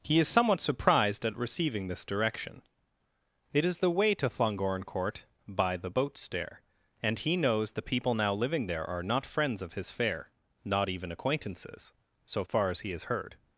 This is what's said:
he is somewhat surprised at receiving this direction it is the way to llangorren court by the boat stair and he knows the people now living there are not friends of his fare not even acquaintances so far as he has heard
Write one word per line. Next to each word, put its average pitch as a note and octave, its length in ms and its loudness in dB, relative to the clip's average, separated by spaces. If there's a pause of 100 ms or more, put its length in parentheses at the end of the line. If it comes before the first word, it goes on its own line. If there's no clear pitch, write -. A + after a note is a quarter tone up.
he D3+ 180 4
is D#3+ 80 4
somewhat A#3 320 4
surprised B2 640 4
at G#2+ 100 0
receiving A#2 520 0
this F2+ 180 -4
direction - 560 -2 (920)
it D3+ 120 4
is F3+ 140 0
the F3+ 120 4
way G3+ 240 4
to B2+ 140 0
llangorren G2 540 0
court F#2+ 420 -4 (220)
by F#2 300 0
the F#2 120 -6
boat C3 300 0
stair - 440 -6 (400)
and A2 180 0
he E3+ 180 0
knows A2+ 340 2
the - 100 -6
people B2 340 0
now G#2+ 180 2
living B2 340 -2
there E2 180 -2
are F2+ 180 -4
not A#2 220 0
friends C3+ 360 -2
of F2 120 -8
his - 180 -6
fare G2+ 400 -2 (340)
not G2 240 2
even F2+ 220 -4
acquaintances - 840 -6 (320)
so - 200 -2
far G#2 240 2
as F2+ 120 0
he G2 100 -6
has E2+ 140 -6
heard - 320 -6 (200)